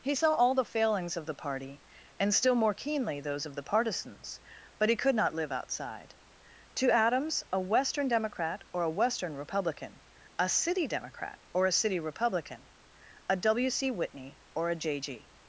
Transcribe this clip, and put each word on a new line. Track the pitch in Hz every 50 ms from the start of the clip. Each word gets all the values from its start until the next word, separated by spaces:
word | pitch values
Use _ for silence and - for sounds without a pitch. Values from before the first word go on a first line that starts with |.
| -
He | 269 294
saw | 269 330 311 311
all | 302 247 247 269
the | 262 240
failings | - - 220 220 220 214 190 175 170 -
of | 170 151
the | 151 147
party, | - - 143 135 135 135 135 139 - - - - - - - - -
and | 196 202 208
still | 247 - 254 247
more | 240 220 214 202
keenly | - - 285 302 285 247 175 147 143
those | 139 147 143 147 -
of | 151 139
the | 143
partisans; | 139 - - 220 240 233 185 - - 127 101 - - - - - - - - - - - - -
but | 214 214
he | 233
could | 214 - 269 254
not | 226 185 156 143
live | 160 156 139
outside. | 147 123 - - - - 143 123 110 101 82 - - - - - - - - - - - - - - -
To | 262 262
Adams | - 233 220 233 247 262 294 320 - - - - -
a | 190
Western | 185 185 214 247 277 - - 294 277
Democrat | 262 240 226 220 214 - - 165 160 180 - - - -
or | 180
a | 170 160 160
Western | 180 226 247 - - 190 165 151
Republican, | 139 147 - - 202 180 170 147 - 139 107 - - - - - - - - - -
a | 180 180
city | - - - 330 359 381 320
Democrat | 214 156 123 120 127 - - - - - - - - -
or | 180 185
a | 190 175 -
city | - 214 190 175
Republican, | 156 156 - - 233 240 196 175 - - - - - - - - - - - - - - - - - -
a | 190
W | 185 185 220 220 233 254 262
C | 254 - 269 262
Whitney | 240 180 165 - - 139 131 135 147 - - - -
or | 156 165 170
a | 170
J | 165 165 160 147 143
G | 135 - 131 110 - - - - -